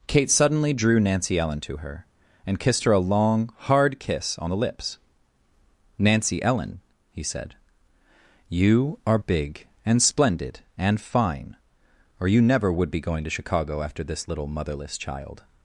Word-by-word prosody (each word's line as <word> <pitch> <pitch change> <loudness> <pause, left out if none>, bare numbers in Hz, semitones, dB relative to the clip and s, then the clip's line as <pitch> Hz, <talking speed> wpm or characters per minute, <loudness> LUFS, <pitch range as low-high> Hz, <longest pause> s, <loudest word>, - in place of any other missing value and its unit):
Kate 145 -3 +3
suddenly 150 0 +5
drew 115 -2 +3
Nancy 95 -3 +1
Ellen 80 -2 -3
to - - -9
her 70 +1 -13 0.4
and 95 0 -3
kissed 125 -4 +1
her 115 - +4
a 100 - +6
long, 110 +4 +1
hard 140 0 +2
kiss - - -4
on 85 +2 -5
the 95 - -2
lips. - - -4 1.0
"Nancy 105 -3 +3
Ellen," 105 -5 -2 0.3
he - - -11
said, - - -6 0.9
"you 110 - +2
ARE 110 0 +3
'big, 80 -8 -4 0.2
and 115 +2 +4
splendid, 125 - +2 0.2
and 100 +3 0
fine,' 90 - -2 0.6
or 90 - -1
you 110 +5 +5
never 115 -5 +4
would 90 +1 -1
be 85 - -4
going 80 +1 -5
to 80 - -7
Chicago 75 -3 -3
after 75 +1 -8
this - - -7
little 75 -3 -6
motherless 75 -1 -7
child. 70 0 -11
100 Hz, 155 wpm, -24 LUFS, 80-115 Hz, 1.0 s, a